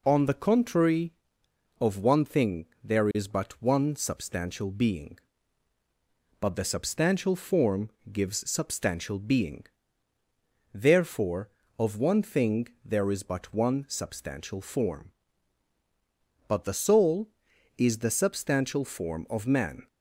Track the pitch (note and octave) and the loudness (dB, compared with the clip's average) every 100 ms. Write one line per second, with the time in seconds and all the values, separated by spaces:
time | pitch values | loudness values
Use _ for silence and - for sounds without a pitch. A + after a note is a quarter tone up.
0 | C3+ C#3+ C#3 C3+ - A#3+ A#3+ E3+ E3 E3 | 4 4 4 2 4 4 4 2 2 2
1 | E3+ _ _ _ _ _ _ _ A2+ G2 | -4 _ _ _ _ _ _ _ -2 2
2 | A2 D3+ D3 D3 A2+ E2+ D#2+ _ G#2 A2 | 4 4 4 2 2 -2 -10 _ 0 2
3 | G#2 G#2+ G2+ G2 F#2+ - A#2 C#3 D3 C#3+ | 2 0 -2 -4 -4 -4 0 2 0 -2
4 | - - - F#2 F2 - G2 G2 A#2 E2+ | -6 -8 -6 -6 -6 -6 -8 0 0 0
5 | C#2+ - _ _ _ _ _ _ _ _ | -8 -20 _ _ _ _ _ _ _ _
6 | _ _ _ _ G#2 F2 G2 F#2 - - | _ _ _ _ -4 -2 -4 -4 -6 0
7 | E3 F#3+ G3 F3+ - F#3 A#2 G2 G#2+ _ | 0 2 0 -4 0 2 2 2 -4 _
8 | G#2+ G2+ G2 - - - D#3+ - G#2+ F2 | -10 -4 -2 -4 -6 -6 -4 -2 -2 -4
9 | - G2+ G#2+ C3 E2+ C2 - _ _ _ | -6 -8 0 0 0 -8 -18 _ _ _
10 | _ _ _ _ _ _ _ G2+ B2+ F3+ | _ _ _ _ _ _ _ 2 6 6
11 | E3 - F#2+ F2 G#2 _ _ - A2 G#2 | 4 -2 -2 -2 -6 _ _ -2 -2 2
12 | C#3+ G#3+ - D3 A#2 A2 A#2+ _ - G#2+ | 2 2 2 0 2 0 -4 _ -4 0
13 | G2 G2+ - F#2 - G#2 A#2+ C3+ C#3 - | 0 -2 -4 -8 -4 0 0 0 -4 -8
14 | G2 - - C#2+ - G2 - C#3 G#2+ D2 | -8 -10 -12 -12 -10 -10 -4 -2 -2 -2
15 | - _ _ _ _ _ _ _ _ _ | -14 _ _ _ _ _ _ _ _ _
16 | _ _ _ _ _ G#2 - F#2+ - G#3+ | _ _ _ _ _ -4 -2 -4 2 4
17 | F3 F3 G#3+ _ _ _ _ - B2 A2 | 4 0 -6 _ _ _ _ 0 0 2
18 | A#2 - - - - C#3 C3+ C#3+ C#3 - | -2 0 -2 -2 -2 0 0 -4 -6 -6
19 | E2 D#2+ - A2 A2 C3+ F2 C2 - _ | -6 -6 -6 -4 0 0 0 -8 -20 _